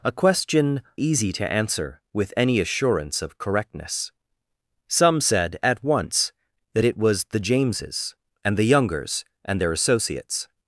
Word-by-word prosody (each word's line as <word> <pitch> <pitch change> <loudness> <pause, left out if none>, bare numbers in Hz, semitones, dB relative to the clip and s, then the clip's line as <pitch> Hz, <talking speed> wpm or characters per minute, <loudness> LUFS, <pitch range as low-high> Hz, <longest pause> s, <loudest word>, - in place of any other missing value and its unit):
A - - 0
question 155 -7 +2
easy 140 -11 0
to 100 - -4
answer 110 +1 -2
with 100 -1 -3
any 120 -2 +3
assurance 75 -1 0
of - - -10
correctness. 105 +2 -4 0.8
Some 170 -3 +5
said 95 -9 +2
at 125 -2 +2
once 150 0 +1 0.4
that 110 +1 +3
it 120 - +2
was 105 -4 +2
the 110 - -3
Jameses 125 0 -1 0.3
and 100 0 0
the 105 - +3
Youngers 135 -3 +2 0.2
and 95 -1 -2
their 85 - +1
associates. 95 +7 0
110 Hz, 140 wpm, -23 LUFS, 100-135 Hz, 0.8 s, Some